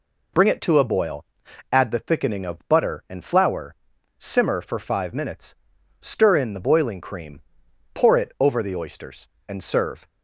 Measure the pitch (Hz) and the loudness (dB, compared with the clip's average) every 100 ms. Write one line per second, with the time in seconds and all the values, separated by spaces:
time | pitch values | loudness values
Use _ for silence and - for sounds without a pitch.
0 | _ _ _ 165 208 - - 151 123 98 | _ _ _ 2 2 2 2 2 4 0
1 | 82 73 _ _ - - _ 131 123 113 | -2 -6 _ _ -20 -20 _ 2 2 -2
2 | - 160 131 101 90 85 _ 156 95 76 | -2 -2 0 -4 -6 -10 _ 2 2 -8
3 | _ 92 - 180 175 90 71 - _ _ | _ -14 0 2 2 -2 -10 -18 _ _
4 | _ _ - - 185 95 - 110 - 104 | _ _ -2 0 0 -2 -4 -8 -2 -2
5 | 92 117 139 82 - _ _ _ _ _ | -2 -6 -8 -10 -14 _ _ _ _ _
6 | - - 220 170 120 98 107 160 131 95 | -12 2 4 4 0 -4 2 2 2 -6
7 | - 95 78 71 _ _ _ _ _ - | -10 -12 -12 -16 _ _ _ _ _ 2
8 | 233 143 101 _ 143 120 101 90 80 - | 4 4 0 _ 0 2 -4 -6 -8 -12
9 | 69 - - _ - 98 - 127 85 65 | -16 -18 -20 _ -12 -8 -2 -2 -2 -8
10 | - _ | -18 _